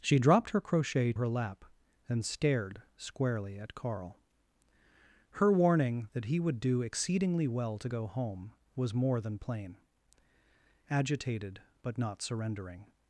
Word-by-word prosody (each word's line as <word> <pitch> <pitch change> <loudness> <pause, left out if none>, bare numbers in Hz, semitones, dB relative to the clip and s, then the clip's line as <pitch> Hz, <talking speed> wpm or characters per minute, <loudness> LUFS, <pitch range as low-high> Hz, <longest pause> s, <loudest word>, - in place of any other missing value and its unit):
She 145 - +5
dropped 165 - +7
her 210 - +2
crochet 140 -10 +2
her 120 +2 0
lap 115 -5 -3 0.4
and 115 -2 -1
stared 110 -5 0
squarely 110 -7 -3
at 105 +2 -12
Carl. 100 -8 -7 1.1
Her 205 0 +5
warning 150 - +4
that 120 -4 -5
he 160 +8 +1
would 165 -9 0
do 125 0 +2
exceedingly 175 - +1
well 115 -3 -3
to 120 - -6
go 120 -3 -3
home 105 -2 -6 0.2
was 125 -4 -2
more 125 -1 +2
than 110 -2 -6
plain. 100 -4 -8 1.1
Agitated 125 -8 -1 0.2
but 125 -2 -6
not 105 -5 -3
surrendering. 105 -5 -6
120 Hz, 135 wpm, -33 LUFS, 105-135 Hz, 1.1 s, dropped